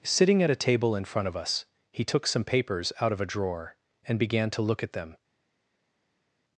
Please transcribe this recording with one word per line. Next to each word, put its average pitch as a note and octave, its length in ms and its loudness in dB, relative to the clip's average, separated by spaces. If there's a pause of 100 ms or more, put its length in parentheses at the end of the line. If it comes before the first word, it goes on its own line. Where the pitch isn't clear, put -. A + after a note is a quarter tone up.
Sitting F#3+ 380 4
at E3+ 80 4
a C#3 80 4
table A#2 400 2
in G2 80 -2
front G2 240 -2
of F2 80 -4
us, - 300 -6 (260)
he A#2+ 140 -4
took - 200 0
some - 180 0
papers G#2 580 -2
out A2+ 100 2
of G2 80 -4
a G2+ 60 0
drawer, F2+ 500 -6 (320)
and A2+ 100 0
began A2 340 2
to A#2 100 -4
look A2 200 0
at - 120 -8
them. E2 240 -10 (1400)